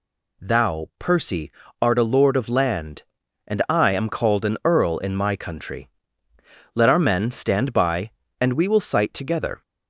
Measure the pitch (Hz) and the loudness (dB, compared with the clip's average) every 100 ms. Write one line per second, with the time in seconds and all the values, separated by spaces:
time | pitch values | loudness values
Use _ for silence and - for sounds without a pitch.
0 | _ _ _ _ 98 117 110 80 80 _ | _ _ _ _ 0 2 2 -2 -8 _
1 | - 180 - 85 73 - - _ 120 120 | -2 0 0 -4 -6 -14 -20 _ 0 2
2 | 113 131 139 131 110 123 135 92 78 73 | 2 4 4 2 -2 0 0 -2 -6 -14
3 | _ _ _ _ _ 104 - 165 120 95 | _ _ _ _ _ -4 0 2 2 2
4 | 110 - 113 104 107 110 165 165 90 82 | -2 0 0 2 0 -2 0 2 2 -2
5 | 98 95 101 98 - 78 - 69 71 _ | -2 -2 -2 -4 -6 -10 -10 -12 -14 _
6 | _ _ _ _ _ - _ 113 117 160 | _ _ _ _ _ -20 _ 2 4 4
7 | 143 92 113 - - 98 135 113 87 85 | 2 2 0 -2 -2 0 0 0 0 0
8 | 107 _ _ _ 127 127 190 214 - 120 | -6 _ _ _ -2 0 2 0 2 0
9 | 104 - 135 165 73 - _ _ | 0 -4 -6 -4 -4 -10 _ _